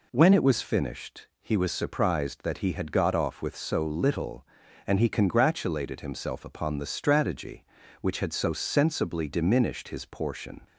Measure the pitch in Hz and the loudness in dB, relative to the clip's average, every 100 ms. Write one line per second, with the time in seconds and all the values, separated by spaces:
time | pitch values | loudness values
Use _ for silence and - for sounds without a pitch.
0 | _ 120 175 190 135 123 - 101 67 57 | _ 6 8 8 6 2 0 0 0 -4
1 | - - - _ - 110 90 - 82 - | -14 -18 -20 _ -2 0 0 -2 -6 0
2 | 101 82 71 - 82 78 95 82 80 101 | 0 2 -2 -4 -6 -2 -2 -2 -2 2
3 | 87 92 71 - 76 - - 90 78 78 | 2 2 -2 -2 -8 -6 -4 -2 -2 0
4 | 131 110 64 58 - _ - - - 98 | 0 0 -6 -10 -18 _ -20 -14 -2 2
5 | 113 - 98 117 135 - 95 76 71 67 | 2 4 4 4 2 0 -4 -4 -4 -6
6 | 73 67 73 65 69 - 78 73 71 - | -8 -6 -6 -6 -10 -4 -4 -2 -6 -4
7 | - 147 117 67 57 55 _ _ - - | 0 2 0 -4 -10 -14 _ _ -20 -4
8 | 95 - 87 - 92 80 - - 156 - | -4 -2 -4 0 -2 -2 0 2 2 0
9 | 90 82 78 85 85 123 95 - - 71 | -2 -2 -2 0 4 4 2 -2 -8 -10
10 | - - 78 - - - - | -10 -6 -6 -6 -12 -14 -18